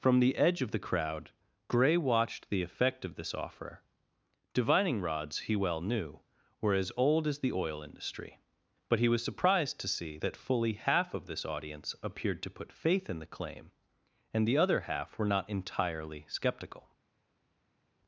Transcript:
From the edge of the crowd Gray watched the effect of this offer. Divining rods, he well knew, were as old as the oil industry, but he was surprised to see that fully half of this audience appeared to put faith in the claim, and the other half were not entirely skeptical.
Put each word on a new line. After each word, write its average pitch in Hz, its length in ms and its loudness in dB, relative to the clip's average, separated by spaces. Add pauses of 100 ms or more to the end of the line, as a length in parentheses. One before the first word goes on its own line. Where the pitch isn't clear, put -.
From 127 180 6
the 127 160 4
edge 165 280 2
of 110 80 -4
the 101 100 -2
crowd 80 480 -2 (380)
Gray 131 280 4
watched 120 540 2
the 95 140 0
effect - 420 0
of 90 80 -6
this - 220 -8
offer. - 480 -8 (680)
Divining 143 480 2
rods, 78 420 -2
he 110 140 0
well 90 240 2
knew, 87 420 -2 (380)
were 104 140 2
as 95 240 2
old 151 300 2
as 147 100 -2
the 127 140 0
oil 80 320 -2
industry, - 560 -10 (500)
but 117 80 4
he 120 100 2
was 117 160 2
surprised 180 560 0
to - 80 -6
see 78 300 -6
that 85 220 -4
fully 117 380 0
half 165 400 0
of 87 120 -6
this 82 180 -8
audience 76 560 -8
appeared 95 440 -4
to 92 60 -8
put - 200 -12
faith 185 380 -2
in 85 100 -4
the 78 80 -10
claim, - 460 -10 (600)
and 110 140 4
the 127 100 4
other 160 300 2
half 73 320 -6
were 107 80 2
not 101 220 0
entirely 80 800 -4
skeptical. - 600 -4 (1200)